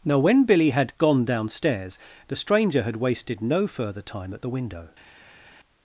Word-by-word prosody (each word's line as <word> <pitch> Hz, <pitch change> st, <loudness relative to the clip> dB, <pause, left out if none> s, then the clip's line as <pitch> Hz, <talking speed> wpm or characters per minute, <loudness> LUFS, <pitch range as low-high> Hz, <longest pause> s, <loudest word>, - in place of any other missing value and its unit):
Now, 145 Hz, -4 st, +2 dB
when 225 Hz, -, +5 dB
Billy 165 Hz, -, +5 dB
had 135 Hz, -2 st, -1 dB
gone 150 Hz, -6 st, +3 dB
downstairs, 110 Hz, -, -3 dB, 0.3 s
the -, -, -7 dB
stranger 205 Hz, -, +2 dB
had 115 Hz, 0 st, -6 dB
wasted 120 Hz, -1 st, -3 dB
no 160 Hz, -, 0 dB
further 105 Hz, -, -8 dB
time 100 Hz, -2 st, -11 dB
at 105 Hz, -, -15 dB
the 125 Hz, -, -7 dB
window. 110 Hz, -11 st, -8 dB
125 Hz, 165 wpm, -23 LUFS, 110-155 Hz, 0.3 s, when